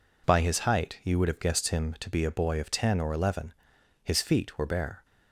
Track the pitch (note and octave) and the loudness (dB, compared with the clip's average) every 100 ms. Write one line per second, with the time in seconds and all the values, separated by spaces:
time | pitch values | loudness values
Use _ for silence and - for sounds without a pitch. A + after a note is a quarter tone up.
0 | _ _ - F2 E2+ E2 - G#2 E2 - | _ _ 4 4 4 0 2 0 -2 -6
1 | F#2 F2+ F2 - F2 - - E2 D#2+ E2 | -2 2 2 0 -2 -2 -2 -2 -2 -6
2 | - E2+ D#2 D2+ E2 D#2+ D2 - A2 - | -4 -2 -2 0 0 -2 -4 -2 0 0
3 | D#2 D#2 F#2+ F#2 D#2 - _ _ _ _ | 0 0 0 -2 -10 -16 _ _ _ _
4 | - E2 - C#3+ - - D2 F2 D2 - | -2 -2 2 0 0 -6 -4 -2 -4 -8
5 | _ _ _ | _ _ _